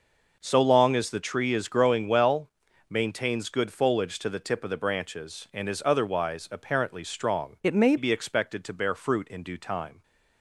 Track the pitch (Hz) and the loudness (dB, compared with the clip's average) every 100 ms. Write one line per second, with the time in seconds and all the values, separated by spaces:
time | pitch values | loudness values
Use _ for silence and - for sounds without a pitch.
0 | _ _ _ _ - 131 131 127 127 127 | _ _ _ _ 2 4 8 8 6 4
1 | 110 107 - 127 123 117 101 123 127 117 | -2 -6 -4 -4 0 -2 0 2 4 2
2 | 104 117 120 151 147 _ _ _ _ 110 | 2 4 4 2 -6 _ _ _ _ -2
3 | 113 104 123 117 107 127 113 - 135 120 | -2 -2 -4 -4 -2 -2 -2 2 2 2
4 | 92 - 107 95 - 120 101 90 101 95 | -2 -4 -6 -6 -4 -4 -4 -4 -2 -2
5 | 87 85 80 - - 101 101 95 143 143 | -6 -10 -12 -14 -14 -8 -6 -2 0 0
6 | 107 90 85 82 - 98 - 135 120 90 | 2 0 -2 -6 -12 -14 -4 -2 -2 -6
7 | 82 - 120 92 71 - 180 180 233 285 | -10 -4 -2 -2 -4 -4 -2 4 4 4
8 | 123 113 - 117 104 104 - 95 98 92 | 0 -2 0 -2 -2 -8 -10 -4 -4 -2
9 | - 117 95 92 87 87 - 95 78 87 | -2 -2 -2 -12 -10 -10 -6 -6 -6 -14
10 | _ _ _ _ | _ _ _ _